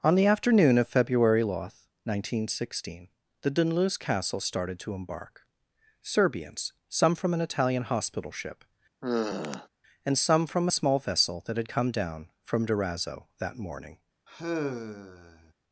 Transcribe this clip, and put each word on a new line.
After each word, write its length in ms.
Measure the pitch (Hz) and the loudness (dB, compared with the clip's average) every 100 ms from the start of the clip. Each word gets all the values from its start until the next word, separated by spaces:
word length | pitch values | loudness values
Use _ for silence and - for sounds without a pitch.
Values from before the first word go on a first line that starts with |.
"On 120 | 156 | 4
the 100 | 185 | 4
afternoon 540 | 196 208 240 220 151 120 | 4 2 4 6 8 6
of 80 | 120 | 4
February 560 | 135 123 123 113 110 | 2 2 4 6 4
loth, 440 | 110 87 90 _ _ _ - | 2 -2 -6 _ _ _ -4
nineteen 400 | 101 - 117 110 | -4 -2 -4 -4
sixteen, 600 | - 123 - - 87 87 _ _ _ | -6 -6 -8 -10 -14 -16 _ _ _
the 80 | 143 | -2
Dunluce 460 | 143 165 165 190 - | 2 2 2 0 -2
Castle 420 | - 104 - 101 | -2 -2 0 -4
started 400 | - 95 90 92 | -4 -4 -4 -6
to 160 | - | -6
embark 500 | 95 87 82 - - _ _ _ _ _ _ | -8 -8 -10 -12 -18 _ _ _ _ _ _
Serbians, 720 | - - 185 104 76 - - _ _ | -2 2 2 0 -10 -10 -10 _ _
some 240 | - 165 | 2 2
from 220 | 170 175 | 2 -2
an 60 | 165 | -2
Italian 420 | 165 - 127 127 | -2 0 2 0
hospital 480 | 117 117 - - - | -2 -4 -2 -8 -8
ship, 340 | - - - _ _ _ _ 127 117 110 98 - - - _ _ _ 143 | -10 -12 -12 _ _ _ _ -2 0 0 -4 -6 -10 -12 _ _ _ -2
and 100 | 139 | 0
some 300 | - 160 165 | 4 2 2
from 200 | 175 | 0
a 120 | 180 - | 0 0
small 220 | 147 135 | 2 2
vessel 440 | - 90 - 87 - | 0 0 0 -2 -4
that 100 | 113 | -4
had 120 | 113 | -2
come 240 | - 123 | 0 0
down 400 | 113 87 80 80 _ | 0 -4 -6 -12 _
from 240 | - 117 113 | -2 -2 2
Durazzo 600 | 104 92 85 - 69 - _ | 0 0 -4 -6 -8 -16 _
that 180 | 92 123 | -8 -6
morning. 460 | 92 69 73 76 _ _ _ - 170 165 143 120 110 101 98 90 85 82 80 _ _ | -8 -8 -12 -18 _ _ _ -10 -6 -2 -4 -6 -10 -12 -16 -18 -20 -20 -20 _ _